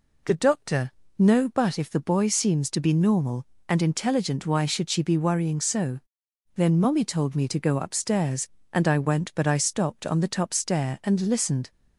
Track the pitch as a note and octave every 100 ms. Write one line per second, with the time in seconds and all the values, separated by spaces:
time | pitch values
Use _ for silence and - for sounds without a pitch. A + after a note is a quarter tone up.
0 | _ _ - E3+ C4 D4 - C#3+ B2+ -
1 | - - G3 A#3 C4 C4+ A3 E3 D3+ D#3
2 | D3 F3+ G#3+ - A3 D3+ C#3 E3+ D3+ D#3+
3 | G3 G3+ C3 B2 - - - E3+ E3 D#3+
4 | A#3 C4 F3+ C3+ D#3 D#3 D3+ - E3+ -
5 | D#3 E3 E3 E3+ E3 D#3 - A3+ D3+ B2+
6 | _ _ _ _ _ - E3+ E3 A3 D#4
7 | A#3 E3 C#3+ C#3+ C#3 D3+ D#3 C#3 - -
8 | - G#3 D3+ C3 - - - - E3 D3
9 | C#3+ D3+ F3 - D3 D3 - - E3 -
10 | - E3 F#3 - F3 - - E3+ C3 C3
11 | - G3 F#3+ A#3 - C3+ B2+ _ _